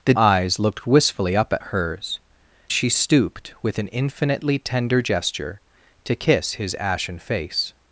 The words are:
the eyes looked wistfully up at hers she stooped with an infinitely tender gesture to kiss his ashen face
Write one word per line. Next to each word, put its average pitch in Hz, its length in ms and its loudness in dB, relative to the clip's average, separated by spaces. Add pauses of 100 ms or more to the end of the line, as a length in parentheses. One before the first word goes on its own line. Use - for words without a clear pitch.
the 131 100 4
eyes 95 420 4
looked 104 280 -2
wistfully 101 500 2
up 110 160 2
at - 100 -2
hers - 580 -6 (520)
she - 180 0
stooped - 720 0
with 110 180 -2
an 104 100 -4
infinitely 139 720 -2
tender 123 420 -2
gesture 90 600 -4 (440)
to 120 100 0
kiss - 380 0
his 92 220 -6
ashen 90 440 -4
face - 540 -6 (180)